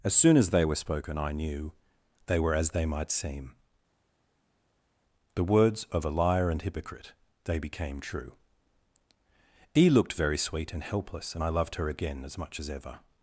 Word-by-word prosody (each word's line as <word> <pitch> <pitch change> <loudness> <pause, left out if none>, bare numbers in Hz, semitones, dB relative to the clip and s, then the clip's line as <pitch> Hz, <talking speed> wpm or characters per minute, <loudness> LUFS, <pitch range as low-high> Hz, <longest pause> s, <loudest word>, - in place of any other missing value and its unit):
As - - +2
soon 165 -1 +10
as 120 - +6
they 85 -3 +4
were 75 -1 -1
spoken 75 +1 -5
I 75 0 -3
knew 75 0 -6 0.5
they 85 -2 +1
were 80 -1 +1
as 80 0 +1
they 80 -1 -1
might 75 -1 -4
seem, 70 -2 -4 1.8
the - - 0
words 110 +3 +4
of 85 -2 -2
a - - -1
liar 90 +3 +2
and 80 -2 -3
hypocrite. - - -10 0.3
They 85 -2 -2
became 75 -2 -8
true. - - -9 1.4
E 175 +3 +9
looked 120 - +4
very 75 -4 0
sweet 80 +1 -3
and - - -7
helpless - - -6
and 80 -1 -4
I 80 - -1
loved 85 0 -2
her 80 -3 -3
again 75 -4 -6
as 70 0 -12
much - - -9
as 75 -2 -9
ever. 70 -3 -11
80 Hz, 175 wpm, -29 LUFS, 75-90 Hz, 1.8 s, soon